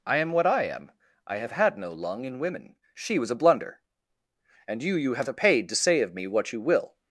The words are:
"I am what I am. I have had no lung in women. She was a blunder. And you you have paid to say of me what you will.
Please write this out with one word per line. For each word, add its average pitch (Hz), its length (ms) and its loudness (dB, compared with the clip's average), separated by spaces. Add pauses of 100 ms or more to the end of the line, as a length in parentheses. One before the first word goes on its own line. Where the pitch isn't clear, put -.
"I 131 120 0
am 160 140 0
what 170 160 4
I 226 160 4
am. 71 280 -8 (360)
I 101 100 -4
have 113 140 -6
had 185 260 2
no 92 140 -8
lung 87 340 -6
in 127 140 -10
women. 147 360 -8 (200)
She - 240 -2
was 117 120 -2
a 123 40 0
blunder. 147 460 2 (840)
And 113 140 -4
you 185 140 0
you 139 180 0
have 127 220 -4
paid 127 340 2
to 107 60 -6
say 170 260 4
of 92 120 -2
me 92 140 -8
what 101 240 0
you 117 100 -6
will. 143 340 0 (140)